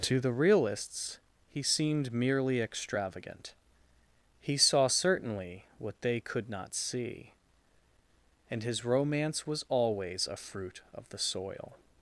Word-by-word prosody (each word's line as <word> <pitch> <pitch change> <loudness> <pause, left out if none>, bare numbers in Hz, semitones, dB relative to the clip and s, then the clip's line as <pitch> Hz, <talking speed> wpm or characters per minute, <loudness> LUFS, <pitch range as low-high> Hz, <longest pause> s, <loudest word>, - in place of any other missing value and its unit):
To 130 +1 +3
the 130 0 0
realists 140 - +2 0.3
he 145 - -7
seemed 150 -1 +2
merely 130 +1 +1
extravagant; 110 -2 -6 0.9
he 145 - -3
saw 140 -1 +8
certainly 110 - 0
what 105 - -10
they 120 -1 0
could 110 - -6
not - - -10
see; 120 -1 -4 1.2
and 115 -1 -5
his 120 -1 -3
romance 145 +5 0
was 150 -2 -4
always 100 -8 0
a 100 - -9
fruit 95 -2 -11
of - - -16
the - - -14
soil. 95 +1 -4
125 Hz, 125 wpm, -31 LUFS, 110-140 Hz, 1.2 s, saw